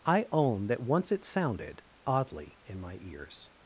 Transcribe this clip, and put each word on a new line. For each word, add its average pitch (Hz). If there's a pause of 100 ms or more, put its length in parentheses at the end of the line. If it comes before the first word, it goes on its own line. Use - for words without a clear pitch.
I 190
own 123
that 113
once 139
it 202
sounded - (240)
oddly 131
in 95
my 92
ears. 73 (140)